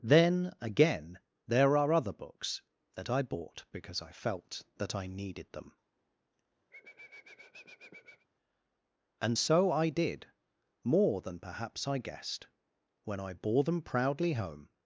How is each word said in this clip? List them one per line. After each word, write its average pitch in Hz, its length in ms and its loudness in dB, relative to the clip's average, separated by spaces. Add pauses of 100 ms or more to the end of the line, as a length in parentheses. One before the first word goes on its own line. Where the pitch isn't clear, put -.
Then, 175 560 6
again, 101 600 2 (260)
there 139 320 4
are 147 160 2
other 123 200 0
books - 500 -10 (300)
that 95 160 -10
I 127 120 0
bought 85 500 -8
because 92 300 -10
I 80 100 -14
felt - 540 -8 (120)
that - 180 -6
I 98 100 -4
needed 95 460 -8
them. - 240 -14 (3500)
And 113 180 0
so 175 340 4
I 160 180 2
did, 139 380 -2 (560)
more 135 380 4
than 90 180 -8
perhaps 101 480 -8
I 139 120 -2
guessed - 480 -8 (580)
when 101 160 -4
I 95 140 -4
bore 113 280 2
them 170 200 0
proudly 143 500 0
home. 80 380 -4 (160)